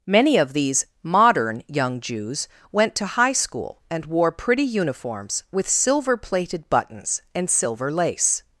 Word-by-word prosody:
Many 230 +9 +5
of 135 -3 +1
these 140 -2 +1 0.2
"modern" 165 - +4
young 130 -4 -2
Jews 120 +3 -6 0.2
went 215 +1 +2
to 205 - -1
high 245 +7 +2
school 265 - -3
and 165 -2 -6
wore 165 +1 +1
pretty 245 +9 0
uniforms 130 - -4
with 190 +1 -3
silver 260 -1 +3
plated 180 -5 -5
buttons 105 -3 -1
and 180 0 -3
silver 130 -3 +1
lace. 170 +1 +2
165 Hz, 145 wpm, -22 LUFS, 130-215 Hz, 0.2 s, Many